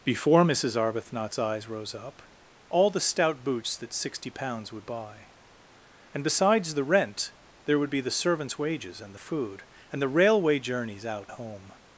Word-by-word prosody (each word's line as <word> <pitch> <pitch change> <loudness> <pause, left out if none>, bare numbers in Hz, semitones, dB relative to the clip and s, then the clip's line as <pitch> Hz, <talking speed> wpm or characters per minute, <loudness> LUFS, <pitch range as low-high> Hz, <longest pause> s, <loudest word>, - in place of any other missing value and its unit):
Before 150 +7 +5
Missus 145 -7 +2
Arbuthnot's 110 -1 -3
eyes 110 0 -3
rose 110 -2 -8
up - - -14 0.5
all 185 +5 +4
the 190 -2 -3
stout 160 -7 +2
boots 125 -4 -2
that - - -10
sixty - - -3
pounds 115 -5 -8
would 105 - -14
buy; 110 -3 -12 0.8
and 145 - -6
besides 190 +2 +4
the 140 -1 -1
rent 165 - +1 0.3
there 145 0 +3
would 145 0 -1
be 140 -1 -2
the - - -4
servants' 160 -7 +1
wages 150 - -5
and 100 -2 -16
the 100 - -16
food, 105 - -7 0.3
and 140 -2 -6
the 135 - +2
railway 175 0 +5
journeys 120 -4 -6
out 105 -3 -8
home. 105 -5 -14
130 Hz, 170 wpm, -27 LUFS, 110-155 Hz, 0.8 s, Before